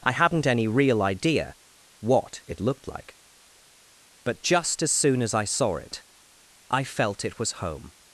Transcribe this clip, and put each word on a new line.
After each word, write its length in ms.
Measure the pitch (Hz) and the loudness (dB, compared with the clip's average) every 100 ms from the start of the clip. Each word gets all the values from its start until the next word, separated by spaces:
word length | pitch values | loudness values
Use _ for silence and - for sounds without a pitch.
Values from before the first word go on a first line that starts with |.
I 80 | 127 | 0
hadn't 340 | 127 170 165 139 | 4 4 4 2
any 200 | 120 110 | 2 2
real 360 | 113 139 113 | 4 4 4
idea 520 | 98 95 160 131 69 - _ _ _ _ | 2 0 0 0 -2 -12 _ _ _ _
what 420 | 107 123 - - - | 2 2 2 -16 -12
it 120 | 85 | -4
looked 280 | 104 139 - | -4 -4 -10
like. 280 | 78 - - _ _ _ - _ _ _ _ _ _ | -14 -16 -20 _ _ _ -20 _ _ _ _ _ _
But 180 | - 113 | -6 -4
just 420 | - 175 165 - | 0 0 0 -2
as 100 | 156 | 0
soon 300 | - 147 127 | 2 2 2
as 120 | 117 | 0
I 100 | 110 | -2
saw 320 | 107 - 117 78 | -2 -2 0 -2
it 280 | - - - - _ _ _ _ _ | -8 -16 -18 -20 _ _ _ _ _
I 140 | 127 | -2
felt 420 | 131 - 113 101 107 | -2 -2 -2 -2 -8
it 140 | - | -4
was 200 | 110 - | -6 -4
home. 320 | 92 73 76 _ - | -8 -8 -14 _ -20